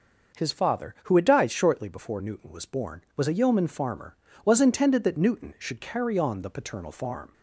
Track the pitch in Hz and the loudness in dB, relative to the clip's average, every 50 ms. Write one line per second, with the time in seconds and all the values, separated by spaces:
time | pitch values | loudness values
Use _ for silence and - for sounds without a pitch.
0 | _ _ _ _ _ _ _ - 165 151 - - 190 160 120 - - - - - | _ _ _ _ _ _ _ -6 -6 -6 -2 0 0 0 0 -2 -6 -14 -16 -18
1 | _ - 185 175 175 262 277 277 143 113 - - - 165 147 - 110 98 - - | _ 4 4 6 6 6 6 6 4 0 0 2 2 2 2 2 -4 -10 -10 -12
2 | - - 110 98 95 107 104 - - - 80 85 - _ - 135 117 80 82 87 | -8 -8 -6 -6 -6 -8 -10 -10 -14 -18 -16 -16 -14 _ -6 -6 -6 -6 -10 -14
3 | _ _ _ - 135 147 165 190 254 254 233 202 175 151 - - 143 123 107 - | _ _ _ -2 -2 -2 0 2 2 2 2 2 0 -2 -4 -4 -6 -6 -6 -8
4 | - - _ _ _ _ - - _ 202 233 233 277 254 240 - 277 285 254 247 | -12 -18 _ _ _ _ -20 -2 _ 2 4 6 6 4 4 4 2 2 2 2
5 | - 185 - 151 170 240 226 - - - - _ - - 127 110 - - - 240 | 0 -2 0 2 0 0 0 -2 -10 -18 -16 _ -12 -12 -10 -10 -12 -10 -6 -6
6 | 247 240 214 185 156 131 107 95 90 95 _ - - - - 101 87 76 - - | -4 -2 0 0 0 0 -2 -4 -8 -10 _ -10 -12 -10 -10 -10 -10 -12 -10 -8
7 | 131 123 - 73 65 55 _ _ | -8 -8 -8 -10 -14 -18 _ _